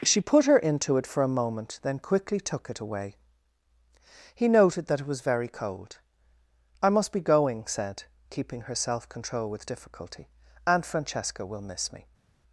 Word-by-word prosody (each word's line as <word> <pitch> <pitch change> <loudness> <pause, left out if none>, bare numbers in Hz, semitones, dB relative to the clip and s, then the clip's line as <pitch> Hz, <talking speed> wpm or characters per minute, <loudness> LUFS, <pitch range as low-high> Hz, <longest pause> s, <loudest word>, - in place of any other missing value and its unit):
She 210 - +7
put 290 +9 +5
her 285 -2 +9
into 145 -3 +1
it 130 - -1
for 140 - -1
a - - +1
moment, 115 -4 -3
then 135 0 -3
quickly 195 +3 0
took 150 -6 -6
it - - -8
away. 100 -2 -8 1.2
He 235 0 +1
noted 195 -7 +6
that 145 -3 0
it - - -10
was 140 -4 -5
very 120 -3 0
cold. 100 -5 -10 0.8
"I 195 - +6
must 210 0 +2
be 200 - -1
going," 145 -9 +3
said, 100 -2 -5 0.3
keeping 130 -3 -8
her 120 +1 -9
self 120 -2 -2
control 115 -2 -6
with 105 -1 -10
difficulty, - - -12 0.4
"Aunt 175 -1 +4
Francesca 155 -4 -4
will 105 -2 -10
miss 95 -3 -5
me." - - -19
135 Hz, 170 wpm, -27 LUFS, 115-175 Hz, 1.2 s, her